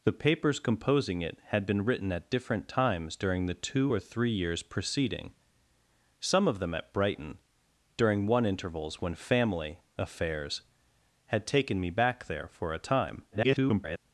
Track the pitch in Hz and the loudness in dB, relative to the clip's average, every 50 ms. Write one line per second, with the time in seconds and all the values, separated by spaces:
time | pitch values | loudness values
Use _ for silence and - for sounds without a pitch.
0 | _ 110 - - - 147 165 160 - 151 135 - - 123 113 98 - - 139 143 | _ 2 0 4 2 2 2 4 2 0 0 2 0 0 0 2 2 2 2 2
1 | 117 104 90 87 85 80 - - _ - - 107 101 101 101 101 98 120 123 - | 2 0 -4 -2 -4 -4 -6 -10 _ -2 -2 0 0 2 0 2 2 0 0 0
2 | 95 98 90 85 - _ - 123 - - 120 98 87 - - 131 131 123 98 85 | 0 -2 -2 -2 -2 _ -4 -4 0 -2 -2 -2 -2 -4 -2 0 0 2 0 -2
3 | 80 80 - - - 95 92 90 90 90 87 - - - - 135 135 139 123 95 | -4 -8 -6 -2 -2 0 0 2 0 -2 -2 -4 -8 -2 0 0 2 2 0 -2
4 | - - - 113 120 120 110 95 87 85 85 - - _ - 104 95 - - 143 | -2 -6 -4 -2 0 0 0 0 0 -2 -2 -4 -6 _ -6 -4 -4 -2 -2 -2
5 | 139 107 90 - - - - _ _ _ _ _ _ _ _ _ _ _ _ _ | 0 -2 -2 -6 -8 -12 -16 _ _ _ _ _ _ _ _ _ _ _ _ _
6 | _ _ _ _ - - - 190 202 170 113 92 95 85 85 78 - _ - 101 | _ _ _ _ -2 2 2 4 4 2 2 0 -2 -2 -2 -4 -6 _ 0 2
7 | 98 104 82 - 78 76 - - _ _ _ _ _ _ _ _ _ _ _ - | 2 2 0 -2 -8 -12 -12 -14 _ _ _ _ _ _ _ _ _ _ _ 2
8 | 117 110 104 101 101 104 117 123 120 104 95 92 - 90 82 80 78 78 - - | 4 4 4 2 4 4 4 4 4 2 0 -2 -4 -8 -6 -6 -6 -6 -6 -4
9 | 92 87 82 - - - 123 123 120 110 92 82 78 76 85 - _ _ _ - | -4 -4 -4 -6 0 2 2 4 4 2 0 -2 -4 -6 -8 -12 _ _ _ -6
10 | 95 - - - 90 82 78 76 71 73 - - _ _ _ _ _ _ _ _ | -6 -6 -4 -4 -4 -2 -2 -4 -6 -6 -8 -10 _ _ _ _ _ _ _ _
11 | _ _ _ _ _ _ - 107 - - - 143 135 - 113 95 90 87 87 110 | _ _ _ _ _ _ -4 -2 -2 2 2 2 2 2 -2 -2 -2 0 2 2
12 | 117 127 123 - - - 82 73 - - - - - 82 80 80 - - 135 131 | 2 2 0 -4 -8 -8 -8 -8 -8 -10 -8 -6 -4 -4 -4 -6 -2 0 2 2
13 | 101 65 53 - - _ - 101 117 131 135 131 131 135 - 98 - 76 82 - | 2 0 -4 -10 -14 _ -4 0 2 2 4 4 4 2 2 2 0 -4 -10 -10
14 | _ _ | _ _